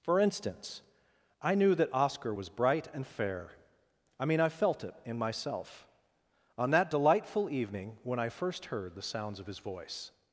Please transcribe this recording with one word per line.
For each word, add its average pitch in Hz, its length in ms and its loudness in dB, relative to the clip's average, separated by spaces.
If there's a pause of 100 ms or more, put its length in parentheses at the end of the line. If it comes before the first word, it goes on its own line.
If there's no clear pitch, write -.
"For 175 180 2
instance, - 640 0 (600)
I 170 140 2
knew 196 200 6
that 160 180 2
Oscar 131 400 2
was 98 180 -6
bright 135 440 2
and 131 140 -6
fair 92 460 -4 (680)
I 131 60 -2
mean 160 160 2
I 160 80 4
felt 165 340 0
it - 120 -8 (100)
in 117 120 -6
myself 113 720 -6 (720)
on 123 140 0
that 170 200 6
delightful 160 580 4
evening 107 540 -4
when 123 160 -2
I 117 100 -2
first - 380 -6
heard 92 280 -6
the 95 80 -10
sounds 107 360 -6
of 95 80 -12
his 101 120 -10
voice. - 520 -10 (220)